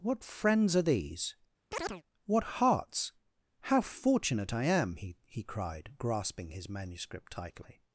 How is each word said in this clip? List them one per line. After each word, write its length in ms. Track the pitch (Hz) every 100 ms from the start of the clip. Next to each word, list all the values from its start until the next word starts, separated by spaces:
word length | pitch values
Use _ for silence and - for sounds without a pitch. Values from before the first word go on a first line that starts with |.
"What 220 | 190 247
friends 520 | - - 214 220 208
are 60 | 180
these! 540 | 165 120 73 85 - - _ _ _ 427 330 185 _ _
What 320 | - 220 - -
hearts! 560 | 254 156 - - - _ _ _ _ _
How 220 | - 269
fortunate 680 | - - 262 262 - 110 98
I 120 | 117
am!" 320 | 139 185 104
he 200 | 78 98 - _
he 160 | 113
cried, 520 | - 110 87 80 - 139
grasping 540 | 120 107 98 - 82
his 180 | 92 87
manuscript 600 | 98 92 87 - 90 -
tightly. 480 | - 87 - - - _